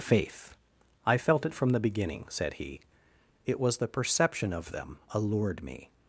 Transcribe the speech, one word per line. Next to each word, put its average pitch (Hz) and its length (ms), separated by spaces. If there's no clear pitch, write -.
"Faith, - 540
I 120 120
felt 156 280
it 160 80
from 127 160
the 120 100
beginning," 101 480
said 73 260
he. 69 260
"It 131 140
was 123 180
the 117 100
perception - 640
of 82 200
them - 260
allured 104 500
me." 65 280